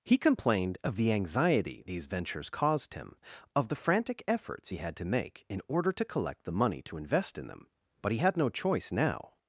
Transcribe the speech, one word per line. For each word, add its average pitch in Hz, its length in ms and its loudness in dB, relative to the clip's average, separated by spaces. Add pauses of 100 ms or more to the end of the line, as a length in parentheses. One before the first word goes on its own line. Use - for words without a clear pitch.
He 262 140 6
complained 101 640 2
of 104 120 -2
the 110 180 4
anxiety 98 720 2
these 87 220 -6
ventures 82 420 -6
caused - 460 0
him, 60 220 -12 (380)
of 131 120 2
the 143 80 -2
frantic 226 520 0
efforts - 420 -4
he 85 100 -6
had 82 200 -6
to 85 80 -4
make - 440 -2
in 98 180 -4
order 170 240 0
to 220 140 -4
collect 82 380 -4
the 87 140 -4
money 98 260 2
to - 140 -10
invest 78 400 -2
in 64 100 -8
them. 50 200 -16 (340)
But 104 120 0
he 113 60 0
had 175 180 4
no 139 120 4
choice 170 420 -2
now. 107 420 -2 (140)